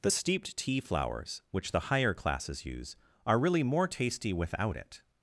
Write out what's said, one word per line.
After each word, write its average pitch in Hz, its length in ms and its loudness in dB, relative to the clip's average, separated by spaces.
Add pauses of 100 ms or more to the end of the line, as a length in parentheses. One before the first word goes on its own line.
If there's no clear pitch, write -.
The 202 80 4
steeped - 460 0
tea 131 240 -2
flowers, 64 600 -4 (100)
which - 220 -2
the - 180 0
higher 131 240 4
classes 69 500 -4
use, 62 300 -8 (320)
are 117 120 6
really 165 260 4
more 160 240 2
tasty 117 440 -2
without 85 440 0
it. - 260 -14 (200)